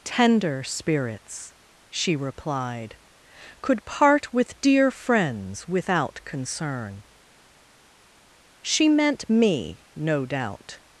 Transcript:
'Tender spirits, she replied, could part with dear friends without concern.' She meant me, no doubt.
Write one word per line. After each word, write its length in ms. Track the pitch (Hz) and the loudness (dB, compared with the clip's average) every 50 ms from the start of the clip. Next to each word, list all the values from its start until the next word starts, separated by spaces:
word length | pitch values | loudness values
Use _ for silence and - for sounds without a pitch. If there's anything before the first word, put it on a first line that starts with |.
| _ | _
'Tender 600 | - - - 240 233 233 220 196 165 139 131 127 | -4 2 4 4 6 6 4 2 0 -4 -4 -8
spirits, 880 | - - - - - 156 147 131 117 107 101 _ - - - - - - _ _ _ _ _ _ _ | -8 -10 -6 -2 0 0 0 0 -4 -6 -10 _ -16 -16 -16 -16 -18 -20 _ _ _ _ _ _ _
she 260 | - - - 196 160 | -8 -4 -2 -2 -2
replied, 840 | 135 139 135 - - - 160 143 135 127 123 120 117 113 107 - - _ _ _ _ _ _ - - - - - _ | -2 -4 -8 -8 -8 -6 -4 -4 -4 -4 -6 -8 -8 -10 -12 -16 -20 _ _ _ _ _ _ -20 -20 -20 -20 -18 _
could 240 | - - 262 214 _ | -2 -2 -2 -2 _
part 480 | - - - 294 285 285 294 - - - | -12 0 4 6 6 6 4 0 -2 0
with 260 | 247 240 - - - | 0 0 0 -4 -2
dear 300 | - 277 269 269 269 262 | 2 4 4 6 4 2
friends 760 | - - - - 240 220 180 143 120 104 95 92 101 - - | 0 -2 0 2 2 2 2 0 -2 -4 -8 -8 -10 -12 -8
without 540 | - 180 185 - - 185 165 139 - - - - | -4 -4 -4 0 0 0 0 0 -2 -6 -12 -14
concern.' 800 | - - 139 131 - - - 165 147 135 123 113 101 98 101 - _ _ _ _ _ _ _ _ _ _ _ _ _ _ _ _ _ _ _ _ _ _ _ _ _ _ _ _ _ _ _ | -10 -8 -8 -6 -8 -8 -8 -6 -6 -6 -6 -8 -10 -10 -14 -16 _ _ _ _ _ _ _ _ _ _ _ _ _ _ _ _ _ _ _ _ _ _ _ _ _ _ _ _ _ _ _
She 280 | - - - - 311 311 | -6 -4 2 4 4 6
meant 380 | 302 294 294 294 277 - - - | 6 6 4 2 0 -2 0 2
me, 580 | 220 226 233 214 170 127 90 76 85 - _ _ _ | 4 4 6 4 2 0 -4 -8 -12 -14 _ _ _
no 300 | 151 151 160 156 143 131 | -4 -2 0 0 0 -2
doubt. 560 | 127 143 135 123 104 98 - - - - - _ _ _ _ | -2 -4 -4 -4 -4 -6 -10 -14 -20 -20 -20 _ _ _ _